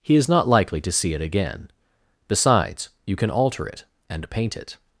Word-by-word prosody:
He 150 - +3
is 150 -3 +4
not 170 -5 +3
likely 115 -10 +3
to 90 - -5
see 90 -2 +1
it 75 - -6
again. 95 +5 -4 0.6
Besides, - - +2 0.2
you 95 - -3
can 110 +2 -1
alter 130 +3 -1
it, - - -15 0.2
and 80 +1 -9
paint 110 -1 -4
it." - - -14
110 Hz, 190 wpm, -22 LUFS, 85-130 Hz, 0.6 s, is